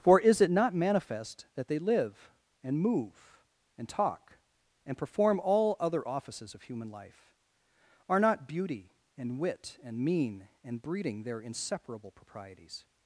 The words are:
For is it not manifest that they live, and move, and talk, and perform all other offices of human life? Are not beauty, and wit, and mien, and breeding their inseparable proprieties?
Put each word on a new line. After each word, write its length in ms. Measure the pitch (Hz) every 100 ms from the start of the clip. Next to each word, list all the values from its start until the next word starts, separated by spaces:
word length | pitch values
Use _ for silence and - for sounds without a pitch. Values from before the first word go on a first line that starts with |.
For 180 | 180 185
is 220 | 220 214
it 80 | 190
not 240 | 180 240
manifest 720 | 175 180 202 - 110 110 - -
that 140 | - 127
they 100 | 151
live, 540 | 185 226 113 101 - _ _ _
and 160 | 127 147
move, 640 | 208 202 107 - - _ _ _ _ -
and 100 | 113
talk, 500 | - 190 85 _ - _ _ _ _
and 140 | - 131
perform 420 | 151 - 208 196
all 360 | 190 208 214 202
other 280 | 170 165 120
offices 480 | 135 - - 107
of 80 | 101
human 260 | - 120 110
life? 460 | 104 98 _ _ _ _ _ _ _ _ _ -
Are 100 | 185
not 280 | 220 208 135
beauty, 460 | 160 185 117 90 _ _
and 220 | - 123 127
wit, 400 | 175 - - -
and 160 | 123 113
mien, 480 | 139 175 127 98 98 _
and 180 | 127 120
breeding 400 | 143 190 170 104
their 180 | 110 113
inseparable 680 | 117 113 - - - 117 104
proprieties? 760 | - - - 98 87 82 - _ _